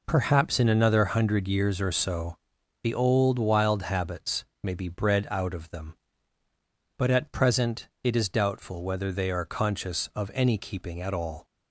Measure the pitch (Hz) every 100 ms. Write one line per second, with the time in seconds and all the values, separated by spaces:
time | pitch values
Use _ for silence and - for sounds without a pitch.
0 | - 147 - 240 180 - 117 110 113 110
1 | 104 117 110 104 95 98 101 95 95 -
2 | - 87 82 - _ _ _ _ 117 117
3 | 127 131 131 123 110 107 107 104 92 95
4 | 85 85 - - - _ 98 90 90 87
5 | 104 101 98 98 92 82 80 80 78 -
6 | _ _ _ _ _ _ _ _ _ -
7 | 127 127 - - 131 120 120 113 - _
8 | 123 117 104 113 101 - - 87 90 95
9 | 95 92 92 90 85 - 107 101 95 87
10 | - - 101 127 127 107 - 92 87 85
11 | 92 92 82 85 _ _ _